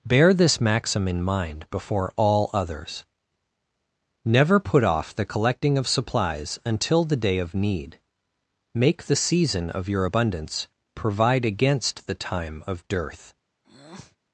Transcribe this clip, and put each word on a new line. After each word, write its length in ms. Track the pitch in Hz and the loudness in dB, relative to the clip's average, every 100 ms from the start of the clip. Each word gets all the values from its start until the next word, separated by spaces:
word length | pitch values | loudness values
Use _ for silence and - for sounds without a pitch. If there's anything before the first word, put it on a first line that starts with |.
Bear 300 | 110 127 170 | 4 6 6
this 260 | 185 170 - | 6 4 4
maxim 480 | 113 110 - 104 92 | 2 0 0 -2 0
in 140 | 87 | 0
mind 460 | 90 98 82 78 - | 0 -2 -4 -8 -8
before 420 | 98 - 104 92 | -10 -4 -4 -4
all 340 | - 104 104 104 | 0 2 2 0
others 520 | 104 85 76 - - - _ _ _ _ _ _ _ _ _ _ _ | -2 -4 -8 -12 -16 -18 _ _ _ _ _ _ _ _ _ _ _
never 340 | 113 120 147 202 | 2 4 6 4
put 240 | - 143 | 4 4
off 320 | 107 80 - | 4 0 -2
the 100 | - | -6
collecting 520 | 104 107 113 127 147 139 | -4 0 -2 0 0 0
of 100 | 123 | 0
supplies 720 | - 117 123 90 76 76 - | -4 -2 -2 -2 -4 -8 -8
until 420 | 117 107 - 165 | -4 -4 0 0
the 100 | 160 | 2
day 240 | 139 104 92 | 0 0 0
of 160 | 87 | -2
need, 420 | 98 104 92 69 - _ _ _ _ _ _ _ | -2 -2 -2 -8 -18 _ _ _ _ _ _ _
make 320 | 117 127 170 | 2 2 2
the 120 | - | -2
season 540 | 143 - 175 160 92 85 | -2 2 2 2 0 -4
of 180 | 92 92 | -4 -2
your 160 | 98 | 0
abundance 640 | 92 110 117 87 78 - - _ _ | 0 2 0 -2 -8 -10 -12 _ _
provide 520 | - 113 101 113 131 | -6 -4 2 2 2
against 600 | 120 101 131 139 - - - | 0 0 0 0 -4 -8 -10
the 80 | |
time 480 | 95 - 92 80 78 85 | -8 -6 -6 -6 -10 -8
of 200 | 90 _ | -8 _
dearth. 440 | 92 73 - - _ _ _ _ - 147 185 - _ _ | -4 -4 -12 -20 _ _ _ _ -20 -20 -20 -20 _ _